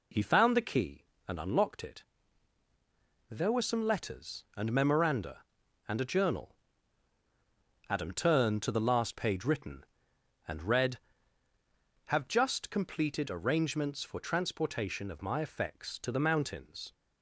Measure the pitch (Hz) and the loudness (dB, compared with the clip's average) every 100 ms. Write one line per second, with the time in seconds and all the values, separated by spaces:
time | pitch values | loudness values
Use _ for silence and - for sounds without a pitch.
0 | _ 107 98 175 240 240 233 135 80 71 | _ -2 4 6 6 4 2 0 0 -8
1 | _ _ - 87 85 139 208 - 71 - | _ _ -8 -6 0 2 0 -2 -12 -14
2 | _ _ _ _ _ _ _ _ _ _ | _ _ _ _ _ _ _ _ _ _
3 | _ _ _ 113 185 247 - 226 220 202 | _ _ _ -2 2 2 0 0 0 -2
4 | - 113 - - - - 107 123 143 151 | -4 -12 -12 -14 -12 -4 0 4 4 4
5 | 165 131 78 65 _ _ _ _ - 107 | 4 0 -4 -12 _ _ _ _ -6 -4
6 | 127 185 190 92 - _ _ _ _ _ | 0 2 2 0 -6 _ _ _ _ _
7 | _ _ _ _ _ _ _ _ - 101 | _ _ _ _ _ _ _ _ -4 -4
8 | 85 - 170 147 113 107 - 110 113 123 | -2 0 2 4 4 2 0 0 2 2
9 | 113 - 117 95 113 147 - 69 - _ | 0 -2 -2 0 0 -2 -4 -14 -18 _
10 | _ _ _ _ - 80 85 123 131 123 | _ _ _ _ -8 -6 2 2 2 -2
11 | _ _ _ _ _ _ _ _ _ _ | _ _ _ _ _ _ _ _ _ _
12 | - 156 135 226 262 - - 208 185 - | -4 -4 0 2 2 -2 -4 -4 -4 -2
13 | 151 - 139 90 98 160 160 156 147 135 | -2 -2 -4 -2 2 2 2 0 -2 -4
14 | - - - 170 180 - 156 - 101 - | -8 -8 -2 -2 -2 -4 -4 -2 -4 -4
15 | 101 80 95 139 156 - 85 _ - - | -6 -6 -4 -4 -4 -4 -6 _ -14 -8
16 | - 123 151 160 139 78 64 - - _ | -4 0 2 2 0 -6 -12 -16 -16 _
17 | _ _ | _ _